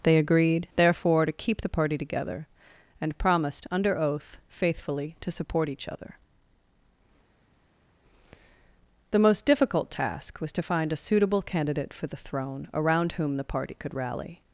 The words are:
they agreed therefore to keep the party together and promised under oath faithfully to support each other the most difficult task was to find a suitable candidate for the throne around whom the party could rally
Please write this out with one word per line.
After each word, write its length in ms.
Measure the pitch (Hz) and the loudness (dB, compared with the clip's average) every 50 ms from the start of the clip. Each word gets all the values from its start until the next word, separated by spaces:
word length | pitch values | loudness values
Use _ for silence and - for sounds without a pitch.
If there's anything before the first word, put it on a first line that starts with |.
| - | 6
they 140 | 165 160 | 6 6
agreed 500 | 160 151 147 170 165 165 165 165 170 175 - _ | 6 6 4 4 4 4 4 2 0 -2 -2 _
therefore 500 | - 170 170 170 - - 175 165 160 160 | 4 4 4 4 4 2 4 4 4 2
to 60 | 151 | 0
keep 300 | - - - - 220 - | -2 -4 -4 -4 -4 -2
the 80 | - 190 | -4 -4
party 280 | - 170 156 147 151 | 0 0 0 0 0
together 500 | 143 - 156 - 156 - 175 - - 156 _ _ _ - - - - _ _ _ _ | -4 -4 -6 -6 -6 -6 -6 -8 -10 -12 _ _ _ -20 -20 -20 -20 _ _ _ _
and 180 | 160 156 151 | -6 -6 -4
promised 500 | _ - 190 180 170 156 143 - - - - | _ 2 2 2 2 0 -2 -4 -8 -10 -4
under 260 | 180 185 196 208 180 | -4 0 0 0 0
oath 400 | 117 160 147 143 151 - - - - _ _ | 0 0 -2 -2 -4 -8 -14 -20 -20 _ _
faithfully 680 | - - 190 170 165 - - - 143 143 143 156 165 _ | -6 -2 -2 0 0 -2 -6 -6 -4 -4 -6 -8 -10 _
to 100 | - - | -8 -8
support 380 | - - 165 - - 165 160 156 | -6 -6 -8 -2 -2 -2 -2 -2
each 180 | 135 - - | -4 -8 -10
other 280 | - - - - - - _ _ _ _ _ _ _ _ _ _ _ _ _ _ _ _ _ _ _ _ _ _ _ _ _ _ _ _ _ _ _ _ _ _ _ _ _ _ _ _ _ _ _ - _ _ _ _ _ _ _ _ _ _ _ _ _ _ _ | -12 -10 -12 -14 -18 -18 _ _ _ _ _ _ _ _ _ _ _ _ _ _ _ _ _ _ _ _ _ _ _ _ _ _ _ _ _ _ _ _ _ _ _ _ _ _ _ _ _ _ _ -20 _ _ _ _ _ _ _ _ _ _ _ _ _ _ _
the 80 | - 208 | 2 4
most 260 | 214 214 208 - - | 6 6 4 4 4
difficult 460 | - 285 - 277 - - 160 135 - | 4 4 4 4 2 2 -2 -2 -2
task 500 | - - 139 110 82 143 - - - - | -4 -4 -4 -4 -4 -8 -10 -12 -8 -8
was 100 | 160 151 | -8 -4
to 100 | - - | -4 -4
find 320 | 165 - 180 160 160 156 | -2 0 0 0 0 0
a 100 | 156 - | -2 -4
suitable 400 | - - 214 208 202 190 202 202 | 0 2 2 2 4 4 2 -2
candidate 500 | 196 - - 170 147 147 147 151 - - | -2 -2 -2 0 0 0 -2 -2 -4 -6
for 140 | - - - | -8 -10 -10
the 100 | 143 - | -8 -10
throne 520 | - - - - 139 131 135 135 139 143 - | -12 -10 -6 -6 -6 -4 -4 -8 -10 -10 -6
around 400 | - 156 156 160 160 165 170 170 | -4 0 2 2 2 2 0 0
whom 240 | - - 156 143 139 | -2 -2 -2 -2 -2
the 80 | 139 135 | -4 -4
party 300 | - - 131 135 - 131 | -4 -4 -4 -4 -6 -10
could 200 | _ - 139 - | _ -10 -8 -6
rally 460 | 131 127 123 117 117 - - 170 _ _ _ | -4 -4 -4 -6 -6 -8 -10 -14 _ _ _